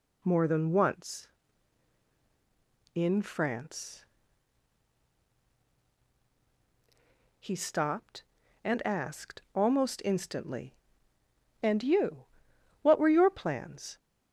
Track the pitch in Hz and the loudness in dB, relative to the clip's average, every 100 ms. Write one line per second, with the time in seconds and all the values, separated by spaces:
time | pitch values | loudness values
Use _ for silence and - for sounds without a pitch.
0 | _ _ 180 170 165 156 160 180 170 - | _ _ 0 2 2 0 0 2 0 -2
1 | - - - _ _ _ _ _ _ _ | -14 -16 -18 _ _ _ _ _ _ _
2 | _ _ _ _ _ _ _ _ _ 170 | _ _ _ _ _ _ _ _ _ -4
3 | 170 202 196 - 147 117 151 - - - | 0 0 -2 -4 -4 -4 -10 -16 -16 -18
4 | _ _ _ _ _ _ _ _ _ _ | _ _ _ _ _ _ _ _ _ _
5 | _ _ _ _ _ _ _ _ _ _ | _ _ _ _ _ _ _ _ _ _
6 | _ _ _ _ _ _ _ _ _ _ | _ _ _ _ _ _ _ _ _ _
7 | _ _ _ _ - 185 - - 151 185 | _ _ _ _ -8 -6 -4 -2 -2 -4
8 | _ - _ _ _ _ 214 240 - 196 | _ -20 _ _ _ _ -4 -2 -2 -4
9 | 135 - - - _ 190 214 269 262 - | -6 -10 -18 -20 _ 0 2 2 0 -2
10 | 202 190 - 143 - 127 135 _ _ _ | -2 -2 -2 -8 -6 -10 -10 _ _ _
11 | _ _ _ _ _ _ 220 214 247 381 | _ _ _ _ _ _ 0 0 2 2
12 | 240 131 - _ _ _ _ _ 285 311 | 2 -4 -20 _ _ _ _ _ 4 6
13 | 311 311 381 - 170 127 165 139 - - | 6 6 4 2 -4 -4 -8 -16 -18 -18
14 | _ _ _ | _ _ _